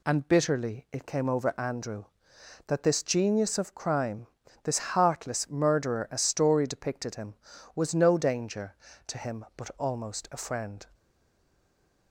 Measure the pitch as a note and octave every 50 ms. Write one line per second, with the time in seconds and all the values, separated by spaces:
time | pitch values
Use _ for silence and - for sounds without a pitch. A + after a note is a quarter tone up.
0 | _ D3+ D3+ D3+ C#3 _ F3 E3+ D3+ - D3 B2 A#2 A2+ G#2+ B2+ - _ - B2+
1 | - - - C#3 C3 C3 B2+ B2+ A#2+ B2 - - B2 B2 A#2+ A#2+ A2 A#2+ G#2+ G#2
2 | G2+ _ _ _ _ _ _ - - - - - - - D3 C#3 - D#3 C#3+ -
3 | - - - F3 F#3+ G3+ G#3 A3 A3 G#3 - - F#3 - _ - - F3 D#3 C#3+
4 | C3 A#2 G#2 A2+ A#2+ _ _ _ _ - - _ _ D#3 D3 - - - - F#3
5 | F3+ F3 D#3 - - C3+ A#2+ - - - D3 C#3+ D3+ D3+ D3+ D3+ C#3 C3 A#2+ A2+
6 | G#2+ - - B2 - - - - D#3 D3+ D#3 D3+ C#3+ C3 C#3+ _ - C#3+ C3 _
7 | - B2 - - A2 G#2 - _ _ - - - - - _ D#3+ E3 D3+ - E3
8 | E3+ E3+ F3 E3+ D#3 C#3 B2 A#2+ A#2 A2 - G#2+ G2+ F#2+ - _ - - - -
9 | _ - - B2 - A#2+ A#2 A2 G#2+ - _ - B2 - - - C#3+ C3+ B2+ A#2
10 | A2+ G#2+ G2+ - - - - - - - B2+ A#2 A2 G2+ G2+ G2 - _ _ _
11 | _ _ _ _ _ _ _ _ _ _ _ _ _ _ _ _ _ _ _ _
12 | _ _